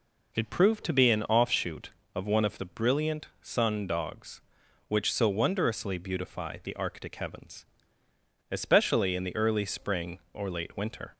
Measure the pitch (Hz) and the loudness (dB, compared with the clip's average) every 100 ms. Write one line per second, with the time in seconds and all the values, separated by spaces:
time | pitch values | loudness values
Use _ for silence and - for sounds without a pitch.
0 | _ _ _ - 113 - 196 220 - 131 | _ _ _ -4 -4 4 4 4 0 4
1 | 127 107 - 113 120 - 87 76 - _ | 6 4 4 4 4 0 -2 -8 -12 _
2 | _ 98 101 110 107 - 90 - 117 143 | _ -6 0 2 2 -2 -10 -2 0 2
3 | 156 156 - _ - - 113 107 95 85 | -2 -4 -10 _ -6 0 2 0 -2 -2
4 | 78 - - - _ _ _ _ _ 107 | -2 -8 -18 -20 _ _ _ _ _ 0
5 | - - 113 98 143 196 139 - 101 90 | 0 2 2 4 0 2 -2 -2 -4 -4
6 | 92 92 90 - 80 - - - 92 - | -2 -4 -4 -6 -6 -6 -10 -4 -6 -6
7 | 85 - 85 82 - - - _ _ _ | -12 -8 -8 -8 -16 -18 -20 _ _ _
8 | _ _ _ _ _ 98 - 190 - 123 | _ _ _ _ _ -8 4 4 4 0
9 | 95 90 92 - 110 107 101 - - 92 | 2 0 -2 0 0 0 -2 -6 -2 -2
10 | 85 87 _ - 101 85 85 - 107 - | -4 -10 _ -6 -4 -4 -6 -4 -6 -6
11 | - | -12